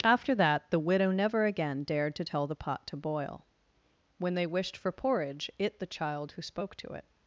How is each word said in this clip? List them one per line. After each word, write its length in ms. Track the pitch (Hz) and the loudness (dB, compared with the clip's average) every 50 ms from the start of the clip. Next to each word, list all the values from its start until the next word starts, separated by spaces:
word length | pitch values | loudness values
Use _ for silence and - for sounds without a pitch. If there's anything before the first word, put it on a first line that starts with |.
| - | 8
After 300 | 226 240 247 - - 262 | 6 4 6 4 2 4
that 360 | 208 180 151 151 147 - _ | 6 6 4 4 2 0 _
the 80 | - 165 | 0 0
widow 320 | 151 170 185 190 190 190 | 4 4 4 4 4 4
never 340 | 190 190 202 220 226 220 214 | 4 2 2 2 2 2 2
again 380 | 208 196 180 156 147 139 139 143 | 2 2 0 -2 -2 -2 -4 -2
dared 320 | 139 156 147 147 151 147 | -2 0 0 0 0 -2
to 100 | - 170 | -4 -6
tell 240 | - - 147 143 | -2 -2 -2 -2
the 80 | 143 156 | -2 -4
pot 320 | _ - 151 131 - _ | _ -4 -6 -6 -6 _
to 100 | - - | -10 -10
boil. 480 | 139 147 156 151 151 139 - - - - _ _ _ _ _ _ _ _ _ _ _ _ _ _ | -6 -4 -4 -4 -4 -4 -6 -8 -12 -16 _ _ _ _ _ _ _ _ _ _ _ _ _ _
When 180 | _ 180 180 180 | _ -2 0 0
they 120 | 175 175 | 0 0
wished 300 | 160 165 185 190 - - | 0 0 -2 -2 -2 -8
for 140 | - - 190 | -4 -4 -4
porridge 600 | 175 - - 262 262 190 151 139 143 147 - - - - | -4 0 0 0 2 2 0 -2 -4 -8 -10 -10 -4 -2
it 220 | 196 214 - - | -2 -2 -2 -6
the 60 | 190 | -10
child 460 | - - - 165 151 151 147 147 147 | -10 -6 -4 -4 -2 -2 -4 -6 -8
who 100 | - - | -10 -12
spoke 340 | 165 - _ - 196 190 - | -12 -8 _ -6 -6 -6 -8
to 120 | - - - | -14 -12 -12
it. 160 | - 76 - _ _ _ _ | -12 -12 -14 _ _ _ _